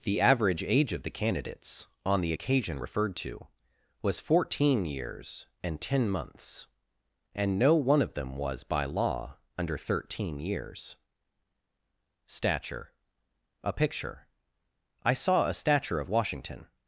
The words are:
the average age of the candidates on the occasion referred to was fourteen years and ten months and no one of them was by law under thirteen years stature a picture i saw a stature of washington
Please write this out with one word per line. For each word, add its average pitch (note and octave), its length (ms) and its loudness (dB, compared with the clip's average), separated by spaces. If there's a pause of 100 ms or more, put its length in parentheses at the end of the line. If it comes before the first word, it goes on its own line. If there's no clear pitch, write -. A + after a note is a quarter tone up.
the G2 180 2
average G#2 420 4
age A#2+ 300 2
of D#2 100 -4
the D#2 80 -4
candidates - 720 -4 (180)
on G2 180 2
the E2 120 0
occasion F#2 480 0
referred F#2+ 420 -2
to - 300 -8 (540)
was G2 180 0
fourteen C#3+ 640 4
years B1 640 -6 (180)
and D#2+ 160 -2
ten C3 300 2
months - 560 -4 (680)
and G2 240 0
no C3+ 160 6
one C#3+ 280 4
of F2 100 0
them C2+ 240 -6
was C#2 260 -2
by D2 220 -2
law D2 540 -4 (200)
under D#2+ 200 -2
thirteen F2 600 -4
years D2 600 -6 (1300)
stature C#2+ 680 -4 (720)
a G2 80 0
picture - 560 -4 (760)
i B2 120 4
saw E3 340 2
a F#2+ 60 -2
stature C#3 460 0
of D2 100 -6
washington F2+ 580 -4 (220)